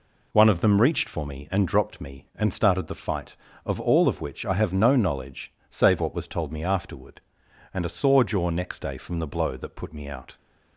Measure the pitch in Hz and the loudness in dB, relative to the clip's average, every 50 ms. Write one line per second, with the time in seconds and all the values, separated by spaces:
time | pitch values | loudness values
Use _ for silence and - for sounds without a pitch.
0 | _ _ _ _ _ _ _ 107 107 110 101 85 - 107 101 101 110 117 85 - | _ _ _ _ _ _ _ 6 6 6 4 4 4 4 6 6 4 4 2 0
1 | - - - 80 76 71 69 67 73 - 92 101 98 - - 104 - - - - | -6 -4 -4 -6 -6 -6 -6 -10 -8 -2 0 0 0 2 2 0 0 0 -6 -12
2 | - 69 67 69 _ _ _ - 107 98 - - 113 101 90 92 82 - 82 - | -10 -10 -10 -12 _ _ _ -2 -2 0 0 2 2 4 4 2 -2 -6 -8 -8
3 | - - 80 73 71 - - _ _ - - - _ - 95 101 - 120 131 165 | -4 -4 -4 -4 -6 -12 -20 _ _ -20 -20 -10 _ -4 -4 -2 0 2 4 4
4 | 180 135 92 - 80 71 67 - - 107 92 95 107 87 90 95 104 123 143 131 | 4 2 0 -2 -6 -8 -8 -6 -4 -2 0 0 0 0 2 2 4 4 4 4
5 | 104 85 71 67 65 69 67 - - - _ _ _ _ - - 123 101 92 80 | 2 0 -2 -2 -6 -10 -12 -14 -16 -16 _ _ _ _ -2 2 4 4 4 2
6 | 85 76 - 90 85 - - 87 82 71 78 78 78 90 98 90 - - - 65 | -2 -4 -2 -6 -8 -4 -4 -4 -4 -4 -4 -4 -2 -2 -2 -2 -2 -8 -14 -14
7 | 65 69 _ - _ _ _ _ _ _ _ _ - _ - 92 87 85 - - | -14 -18 _ -20 _ _ _ _ _ _ _ _ -20 _ -6 -4 -4 -4 -4 0
8 | - 135 139 135 120 95 107 95 85 87 82 87 87 - - - - 73 67 65 | 2 4 4 4 4 2 0 0 0 0 0 -2 -4 -6 -8 -8 -6 -8 -8 -8
9 | - - 87 82 80 73 85 85 80 73 65 65 73 73 _ - - 76 - 76 | -8 -6 -4 -4 -4 -4 -2 -2 -2 -2 -2 -6 -10 -12 _ -10 -12 -10 -10 -10
10 | 73 71 69 65 - - - _ _ _ _ _ _ _ _ | -10 -8 -10 -10 -12 -16 -20 _ _ _ _ _ _ _ _